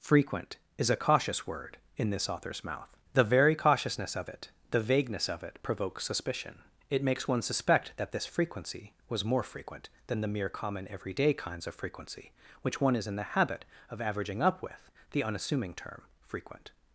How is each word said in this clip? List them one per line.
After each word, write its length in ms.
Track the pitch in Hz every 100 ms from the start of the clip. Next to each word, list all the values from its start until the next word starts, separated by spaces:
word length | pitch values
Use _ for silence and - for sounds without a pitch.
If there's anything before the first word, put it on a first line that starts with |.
"Frequent" 560 | - 147 - 92 - - _ -
is 100 | 117
a 60 |
cautious 500 | 113 - 151 - -
word, 320 | - 80 64 - _
in 140 | - 110
this 180 | 98 -
author's 360 | 87 - -
mouth; 260 | - - - _ _
the 80 | 135
very 300 | 110 127 147
cautiousness 600 | 156 151 135 117 - 98
of 160 | 98 90
it, 220 | - - _ _
the 100 | 120
vagueness 460 | 110 135 127 98 -
of 160 | 87
it, 160 | - -
provokes 420 | - 104 98 -
suspicion; 540 | - 104 - - - - - _ _
it 120 | 139
makes 240 | 135 131 -
one 140 | 123
suspect 540 | - - - 160 - -
that 160 | 104
this 140 | 107 -
frequency 680 | - 165 - 85 - 101 _ _
was 160 | 113
more 180 | 107 127
frequent 460 | - 143 - 139 - _ -
than 120 | 113
the 80 | 107
mere 220 | 104 98
common 360 | - 104 98 95
everyday 440 | 95 95 92 147
kinds 340 | 143 - 85 -
of 80 |
frequency 600 | - 90 - - - - _ - -
which 180 | 135 -
one 160 | 135
is 120 | 123 104
in 100 | 101
the 160 | 98
habit 320 | 196 180 87 - - -
of 140 | 110
averaging 400 | 110 104 101 101
up 180 | 165 175
with 300 | - - - _ _
the 120 | 151
unassuming 480 | 110 104 - 139 95
term 300 | - - - - _
"frequent." 520 | _ - - - - _ _